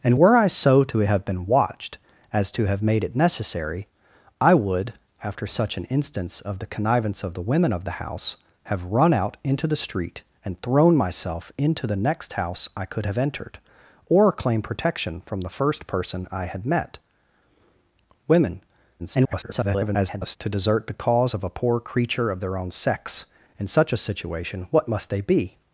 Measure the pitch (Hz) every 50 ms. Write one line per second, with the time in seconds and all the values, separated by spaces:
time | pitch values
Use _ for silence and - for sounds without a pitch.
0 | - 120 123 131 165 202 240 240 214 180 - - - 139 131 139 135 135 - 110
1 | 104 101 104 95 - - 95 90 90 98 117 139 113 - - _ - - - -
2 | _ _ _ _ _ _ - 107 98 - - - 110 95 98 98 104 107 113 110
3 | 101 - 113 131 160 175 - - 107 - - 87 78 78 82 95 104 _ _ _
4 | _ _ _ _ _ - _ _ - 156 185 143 101 98 92 90 98 117 - _
5 | _ _ _ _ - 104 - - 107 101 - - 113 104 - 95 90 - 131 143
6 | 143 - - - 87 87 - - - 98 101 95 113 - - - 104 107 120 123
7 | 113 107 101 - - 90 85 92 87 104 135 170 180 143 98 85 92 87 78 -
8 | - 78 82 - - - - _ _ _ _ _ _ - 104 90 87 90 101 120
9 | 151 175 151 104 92 104 - _ - 139 135 135 - 156 151 - - - - 95
10 | 85 71 _ - _ _ _ _ _ 104 90 _ - 123 127 143 156 175 170 143
11 | 101 90 - - - 92 80 85 - - - - 139 156 160 - - 107 104 95
12 | 101 135 165 _ - - - - 90 87 90 - - - _ 107 95 - - 110
13 | 98 101 101 117 135 147 143 - - - - - _ _ _ _ _ _ _ _
14 | _ _ 165 190 214 196 - - - 127 113 110 104 - 107 - - 85 - -
15 | - 90 82 87 - - 107 95 90 90 - - 139 147 151 - - - - 92
16 | 90 - - 92 92 - - 95 90 87 - 95 101 127 170 165 - - - -
17 | _ _ _ _ _ _ _ _ _ _ _ _ _ _ _ _ _ _ _ _
18 | _ _ _ _ _ - 156 175 147 95 82 92 _ _ _ _ _ _ _ _
19 | 85 - - 127 131 - - - - - - - 113 101 101 98 110 104 101 104
20 | 98 95 - 101 95 - - _ - 104 98 101 92 107 107 113 - - 107 -
21 | - 127 120 120 123 123 - 98 95 90 _ - - 120 117 117 - - - 123
22 | 120 117 - - 120 110 95 92 98 92 95 95 92 92 - - - 131 104 -
23 | _ - - - - _ _ _ _ _ _ - 104 92 - 156 160 - 127 113
24 | - - 98 - - 82 82 82 87 - - 95 92 - - 156 - 120 110 101
25 | - - 104 98 98 - 190 170 92 - _ _ _ _